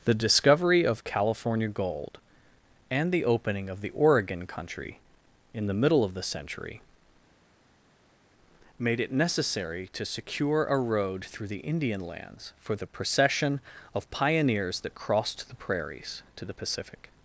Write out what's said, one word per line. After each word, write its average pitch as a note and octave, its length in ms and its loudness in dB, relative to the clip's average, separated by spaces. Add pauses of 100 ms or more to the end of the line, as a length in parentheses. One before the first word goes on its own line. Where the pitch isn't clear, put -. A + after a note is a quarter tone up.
The A#2 100 6
discovery D3+ 680 6
of A2 200 0
California A2 640 0
gold F#2 500 -4 (720)
and D3+ 220 0
the F3+ 120 2
opening G2+ 460 0
of F#2+ 120 -8
the G#2 120 -6
Oregon G2+ 540 4
country, - 500 -10 (560)
in G#2+ 140 -2
the G2 80 0
middle C3+ 280 6
of F#2 120 -2
the F2+ 80 -6
century, - 580 -8 (2000)
made A#2 220 0
it G#2 100 -2
necessary G2 840 -2
to G#2+ 120 -6
secure - 680 -2
a C#3 60 2
road G2+ 520 0
through G#2 200 -10
the G2+ 180 -8
Indian C#3 400 0
lands - 460 -12 (100)
for G#2+ 140 -2
the - 100 -8
procession C#3 720 2 (340)
of - 160 -4
pioneers C3+ 720 2
that - 140 -10
crossed - 540 -2
the - 80 -16
prairies D2 680 -6 (140)
to - 80 -10
the F#2+ 100 -10
Pacific. - 560 -8 (140)